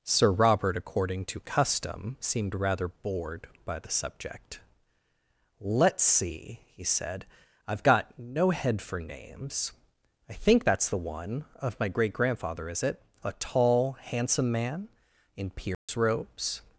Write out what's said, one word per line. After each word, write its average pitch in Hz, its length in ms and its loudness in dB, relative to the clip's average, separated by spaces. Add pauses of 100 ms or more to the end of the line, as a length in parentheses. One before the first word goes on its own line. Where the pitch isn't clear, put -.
Sir - 280 4
Robert, 101 440 4
according 95 500 -2
to - 140 -10
custom, 107 800 -2
seemed 101 360 -2
rather 95 320 0
bored 85 600 -6 (180)
by 82 140 -6
the - 120 -10
subject. - 720 -8 (960)
"Let's 113 440 2
see," - 640 -2
he - 180 -18
said; - 420 -4 (420)
"I've 107 160 -6
got 123 340 4
no 135 320 0
head 127 320 0
for - 180 -6
names. 78 720 -8 (560)
I - 60 -12
think - 320 4
that's - 260 4
the 101 80 0
one, 85 480 -6 (100)
of - 240 -4
my 107 80 0
great 107 260 2
grandfather, 85 560 -2
is 85 120 -4
it? - 200 -2 (220)
A - 100 -4
tall, 123 680 4
handsome 123 520 0
man 127 360 -2 (480)
in 98 140 -4
peer's - 460 -6
robes?" - 680 -2 (180)